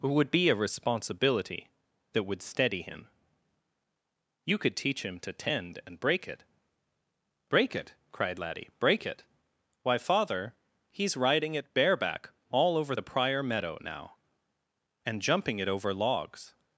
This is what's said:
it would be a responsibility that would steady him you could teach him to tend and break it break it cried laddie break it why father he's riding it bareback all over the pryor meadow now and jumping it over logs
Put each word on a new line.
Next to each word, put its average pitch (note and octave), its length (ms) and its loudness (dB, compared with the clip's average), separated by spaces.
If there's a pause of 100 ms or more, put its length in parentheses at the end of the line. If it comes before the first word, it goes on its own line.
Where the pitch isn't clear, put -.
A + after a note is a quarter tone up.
it C3 40 0
would C#3 240 4
be F3 180 4
a B2 60 6
responsibility G#2+ 1120 0 (440)
that A2 100 2
would F#2+ 180 -4
steady A2 400 0
him - 260 -14 (1400)
you F#3+ 120 0
could - 180 0
teach - 300 -4
him F#2 140 -8
to - 120 -8
tend F2+ 540 -6
and F2 140 -16
break D#3+ 280 -2
it - 160 -12 (1040)
break G#3 260 4
it - 180 -6 (180)
cried F2+ 280 -2
laddie E2 300 -6 (100)
break E3 260 4
it - 180 -8 (600)
why B2 140 2
father A#2 580 0 (340)
he's G3 260 -4
riding D3+ 380 2
it C#3+ 200 -6
bareback C3 580 2 (180)
all D#3+ 280 2
over C#3+ 180 0
the A2 100 -2
pryor C3+ 400 0
meadow G2+ 380 -4
now D#2 340 -12 (920)
and A2 160 -4
jumping C#3 380 0
it G2 100 0
over G2 240 0
logs G2+ 640 -2 (240)